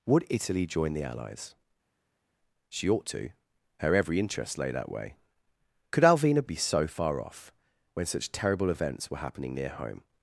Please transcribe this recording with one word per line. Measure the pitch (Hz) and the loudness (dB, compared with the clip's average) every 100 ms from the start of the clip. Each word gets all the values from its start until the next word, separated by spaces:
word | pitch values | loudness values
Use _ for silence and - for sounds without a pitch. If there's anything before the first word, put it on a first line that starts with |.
| - | 4
Would | 151 - | 4 4
Italy | 120 - 92 | -4 0 -2
join | 87 82 78 | 0 0 0
the | 76 | -2
Allies? | 69 60 55 53 - - _ _ _ _ _ _ _ _ _ _ _ | -4 -8 -10 -12 -16 -18 _ _ _ _ _ _ _ _ _ _ _
She | - 87 | -2 2
ought | 107 - | 2 0
to, | - 55 - _ _ _ _ | -8 -8 -12 _ _ _ _
her | 78 95 | 2 4
every | 82 85 | 4 0
interest | 104 - 58 - | 0 -4 -6 -4
lay | 67 | -4
that | 64 - | -4 -6
way. | 52 52 - _ _ _ _ _ _ _ | -8 -10 -14 _ _ _ _ _ _ _
Could | - | 6
Alvina | 165 165 151 147 135 | 6 8 6 4 2
be | |
so | 80 - 82 78 | -4 0 2 0
far | - 82 69 | 0 -2 -2
off, | - - - _ _ _ _ | -6 -14 -20 _ _ _ _
when | - 87 | -6 -4
such | - - | -4 -6
terrible | - 101 98 95 | -2 0 2 0
events | 82 76 64 - | 0 -2 -4 -8
were | 69 | -8
happening | 71 - 65 67 | -8 -8 -6 -4
near | 67 | -6
home? | - 58 50 _ _ | -6 -8 -10 _ _